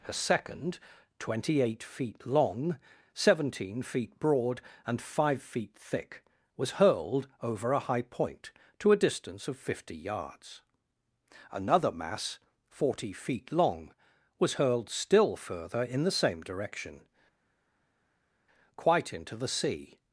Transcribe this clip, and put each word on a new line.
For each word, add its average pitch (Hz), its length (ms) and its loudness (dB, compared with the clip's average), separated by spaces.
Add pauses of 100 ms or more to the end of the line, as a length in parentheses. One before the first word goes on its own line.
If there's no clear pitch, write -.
A 101 60 -8
second, - 640 -2 (400)
twenty 131 420 0
eight 113 220 0
feet - 420 -8
long, 131 540 2 (340)
seventeen 127 720 2
feet - 360 -4
broad, 127 400 2 (280)
and 120 120 -2
five 147 440 0
feet - 320 -8
thick, - 480 -8 (340)
was - 220 -4
hurled 127 500 4 (140)
over 117 320 -2
a 135 100 0
high 123 200 0
point - 480 -4 (280)
to 208 140 6
a 202 80 4
distance 113 480 -2
of 135 100 -8
fifty - 380 -8
yards: 85 640 -8 (920)
another 123 400 2
mass, 82 480 -8 (300)
forty 117 420 -4
feet - 400 -8
long, 101 420 0 (460)
was 175 140 2
hurled 123 360 0
still 196 460 4
further 90 480 -6
in 127 220 -2
the 185 100 0
same 95 280 2
direction, 92 580 -10 (1800)
quite - 360 4
into 82 220 -10
the 120 140 -4
sea. 82 500 -4 (140)